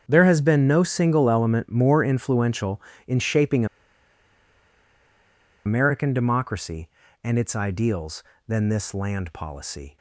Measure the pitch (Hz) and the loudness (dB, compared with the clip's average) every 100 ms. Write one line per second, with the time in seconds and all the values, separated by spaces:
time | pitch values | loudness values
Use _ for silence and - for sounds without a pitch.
0 | - 151 185 160 143 147 135 151 180 - | 4 4 6 4 4 4 4 4 2 0
1 | 170 156 123 113 113 113 - 117 127 151 | 2 4 2 2 2 0 -2 0 4 4
2 | 123 131 - 123 120 117 98 101 - - | 2 -2 0 0 0 -2 -6 -8 -12 -20
3 | - 127 - 151 147 131 110 _ _ _ | -4 -4 0 0 2 0 -2 _ _ _
4 | _ _ _ _ _ _ _ _ _ _ | _ _ _ _ _ _ _ _ _ _
5 | _ _ _ _ _ _ 104 117 139 139 | _ _ _ _ _ _ -4 0 0 0
6 | 143 127 120 120 127 104 - 80 82 _ | -2 0 0 -2 -4 -8 -8 -12 -14 _
7 | _ _ 117 117 113 110 101 92 113 95 | _ _ -4 -2 -2 -4 -4 -2 -2 -2
8 | 78 - _ _ - 110 107 107 - 98 | -8 -14 _ _ -6 -2 0 -2 -4 -6
9 | 101 98 87 - 80 71 - 73 71 _ | -6 -6 -8 -10 -12 -12 -14 -14 -16 _